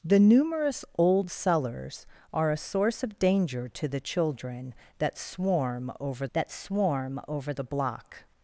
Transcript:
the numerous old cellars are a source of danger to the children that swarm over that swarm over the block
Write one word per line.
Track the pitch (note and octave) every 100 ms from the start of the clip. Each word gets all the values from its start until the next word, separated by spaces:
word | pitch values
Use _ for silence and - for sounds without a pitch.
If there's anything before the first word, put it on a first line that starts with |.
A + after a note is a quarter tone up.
the | D#3+ G3+
numerous | G#3 B3 D#4+ D#4+ D4 - - -
old | F3 F#3+ F3+
cellars | - F#3+ E3 B2+ B2+ C3 - - - _
are | D#3 D#3+
a | D3+
source | - G3 G#3 -
of | A3+ -
danger | F#3 G3 E3+ B2 B2
to | - D3
the | C#3
children | - - D#3 C3 B2+ B2 B2+ - - _
that | D3 -
swarm | - - F#3+ F3 B2+ B2 B2+ -
over | C#3 B2 C3+
that | E3 -
swarm | - - G3+ F#3+ C#3 C3 C3+ -
over | D3+ C3+
the | C#3
block | B2+ C#3 C3 A2+ - - - _